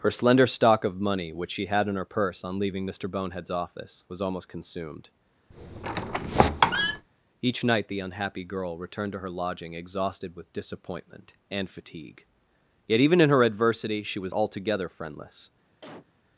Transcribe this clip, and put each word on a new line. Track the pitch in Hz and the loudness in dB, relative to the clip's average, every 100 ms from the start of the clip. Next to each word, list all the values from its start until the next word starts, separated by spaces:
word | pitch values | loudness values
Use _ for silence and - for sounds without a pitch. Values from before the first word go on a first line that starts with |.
Her | 107 | 2
slender | - 120 127 127 | 4 6 8 6
stock | - 120 110 | 6 6 6
of | 107 92 | 2 -2
money | 101 98 82 | -2 0 -4
which | 80 87 | -6 -6
she | - 92 | -4 0
had | 101 104 | 2 2
in | |
her | 98 | -2
purse | 87 - 95 87 | -2 0 0 -2
on | 92 95 | -6 -2
leaving | 101 95 95 | -2 -2 -6
Mister | - 98 | -6 -6
Bonehead's | 95 92 90 85 | -4 -4 -6 -4
office | 90 85 - - - _ | -4 -4 -10 -14 -18 _
was | 90 | -4
almost | 95 92 - | -2 -4 -8
consumed. | 87 - 90 80 76 - _ _ _ _ - - - - - - - - - - - - 1077 - - - _ _ _ | -12 -10 -8 -10 -12 -16 _ _ _ _ -20 -16 -12 -8 -8 -6 -8 -4 2 2 4 2 4 2 0 -4 _ _ _
Each | 123 120 | -2 0
night | 123 113 98 | 2 2 0
the | 101 | -6
unhappy | 92 92 98 95 | -6 -4 -6 -6
girl | 90 95 90 82 | -8 -6 -6 -8
returned | 87 - 104 | -8 -6 -6
to | 95 | -6
her | 92 | -8
lodging | 90 90 85 85 | -4 -4 -6 -10
exhausted | 82 87 95 95 92 92 | -12 -8 -4 -4 -4 -12
with | 87 - | -12 -12
disappointment | - - 101 - 87 _ - - _ _ | -10 -8 -10 -10 -10 _ -20 -20 _ _
and | 98 95 | -6 -6
fatigue. | - - 85 64 - _ _ _ _ _ _ - | -10 -16 -16 -16 -18 _ _ _ _ _ _ 2
Yet | 113 | 4
even | 143 175 | 6 8
in | 151 | 8
her | 139 | 8
adversity | 117 104 117 113 110 104 | 6 6 2 2 -2 -4
she | 104 104 | -4 -6
was | 92 | -4
altogether | 104 107 107 98 104 87 | -2 -2 -2 -2 0 -2
friendless. | _ 80 71 - - - _ _ _ - - _ _ _ | _ -10 -10 -14 -16 -18 _ _ _ -18 -18 _ _ _